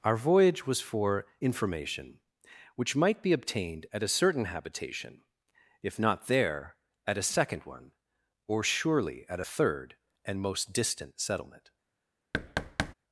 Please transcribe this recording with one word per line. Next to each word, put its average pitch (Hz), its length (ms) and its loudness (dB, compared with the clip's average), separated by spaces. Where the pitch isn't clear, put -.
Our 110 140 4
voyage 175 480 6
was 131 160 0
for 101 460 0
information, 80 800 -4
which 123 180 -2
might 185 260 2
be 185 120 4
obtained 87 580 -2
at 107 120 -2
a 104 40 0
certain 151 380 2
habitation; 76 760 -10
if - 160 -6
not 110 280 2
there, 82 500 0
at 101 120 0
a 98 60 -2
second - 420 -2
one, 65 260 -16
or 107 160 0
surely 101 680 0
at 87 120 -6
a 90 40 -4
third 73 540 -2
and 98 160 -4
most 98 340 -4
distant - 460 -4
settlement. - 520 -6